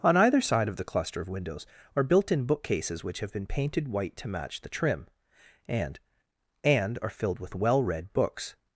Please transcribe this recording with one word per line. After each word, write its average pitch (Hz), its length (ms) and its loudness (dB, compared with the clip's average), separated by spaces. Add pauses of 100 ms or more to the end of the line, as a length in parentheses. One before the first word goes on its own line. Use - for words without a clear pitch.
On 170 140 4
either 247 240 6
side 113 260 2
of 98 100 -4
the 92 60 -4
cluster - 380 -2
of 87 80 -6
windows 90 380 -6 (280)
are 139 80 4
built 175 280 4
in 139 160 2
bookcases 85 560 -2
which 90 160 -6
have 104 120 -4
been 98 140 -4
painted 143 420 -2
white 101 300 -2
to - 100 -10
match 87 340 -6
the - 80 -12
trim 107 380 -2 (600)
and 80 320 -4 (640)
and 120 400 2
are - 60 -2
filled 98 300 -2
with 92 160 -8
well 117 280 2
read 85 280 -4
books. - 440 -2 (200)